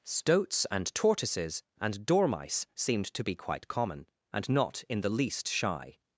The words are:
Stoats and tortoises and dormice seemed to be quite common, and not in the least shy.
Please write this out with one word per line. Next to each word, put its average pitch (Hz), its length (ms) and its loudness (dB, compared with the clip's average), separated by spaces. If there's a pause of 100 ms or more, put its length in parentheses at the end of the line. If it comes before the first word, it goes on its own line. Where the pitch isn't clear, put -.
Stoats - 680 2
and 95 240 -2
tortoises 107 680 0 (180)
and 104 260 -2
dormice 143 680 2
seemed 107 400 0
to - 80 -4
be 101 120 -2
quite - 340 -6
common, 82 380 -4 (260)
and 104 160 -2
not 131 400 2
in 107 140 0
the 101 60 0
least 113 400 0
shy. 73 500 -4 (180)